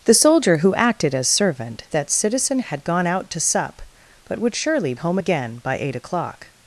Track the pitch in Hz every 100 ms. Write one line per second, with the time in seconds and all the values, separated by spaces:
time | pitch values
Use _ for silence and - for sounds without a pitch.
0 | - 226 302 320 240 160 190 - 233 -
1 | 151 135 131 - 202 135 117 110 - 160
2 | 147 - 214 254 - 262 - 143 - 175
3 | 175 185 175 160 - 202 139 - - _
4 | - - - - 226 - 302 311 156 123
5 | 165 185 180 160 120 120 131 131 139 123
6 | - 175 127 - - _